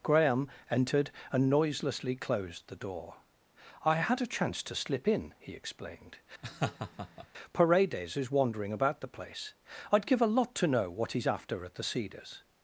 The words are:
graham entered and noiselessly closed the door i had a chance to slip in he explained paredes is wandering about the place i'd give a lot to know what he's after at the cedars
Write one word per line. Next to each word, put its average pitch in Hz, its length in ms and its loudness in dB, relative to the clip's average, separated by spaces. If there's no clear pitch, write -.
graham 143 440 4
entered 131 420 2
and 135 180 4
noiselessly 143 640 0
closed 101 540 -4
the - 60 -10
door 90 420 -8
i 156 120 4
had 165 220 0
a 247 80 -2
chance - 360 -2
to - 120 -8
slip 135 320 -2
in 185 300 0
he - 160 -12
explained - 640 -14
paredes 165 640 4
is 127 120 -4
wandering 110 440 0
about 135 260 0
the - 80 -8
place - 460 -12
i'd 208 140 4
give 240 140 2
a 240 60 6
lot 226 300 2
to 175 120 2
know 113 220 2
what 104 220 -2
he's 123 140 -2
after 101 380 -2
at 90 120 -12
the - 80 -8
cedars - 580 -6